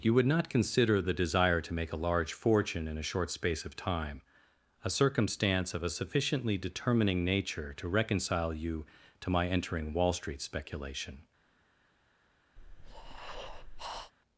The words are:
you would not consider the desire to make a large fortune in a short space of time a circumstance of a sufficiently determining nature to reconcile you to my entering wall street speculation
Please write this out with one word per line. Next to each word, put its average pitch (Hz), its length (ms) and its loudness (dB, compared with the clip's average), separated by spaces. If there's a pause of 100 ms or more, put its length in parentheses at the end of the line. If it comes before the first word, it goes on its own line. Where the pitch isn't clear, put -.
you 113 120 6
would 127 100 6
not 160 240 2
consider 110 500 4
the 87 140 0
desire 87 480 4
to - 140 -6
make 82 180 -2
a 78 80 -4
large 85 320 0
fortune 104 540 2
in 78 100 -4
a 78 60 -6
short 87 260 -2
space - 360 -2
of 78 100 -10
time 78 480 -4 (600)
a - 60 -2
circumstance 101 880 2
of 80 80 -2
a 85 80 -2
sufficiently 120 680 -2
determining 95 680 2
nature 90 500 0
to - 140 -8
reconcile 90 640 0
you 80 360 -4 (320)
to - 100 -4
my 87 180 2
entering 87 460 -2
wall 87 220 2
street 71 260 -8
speculation 71 880 -10 (3000)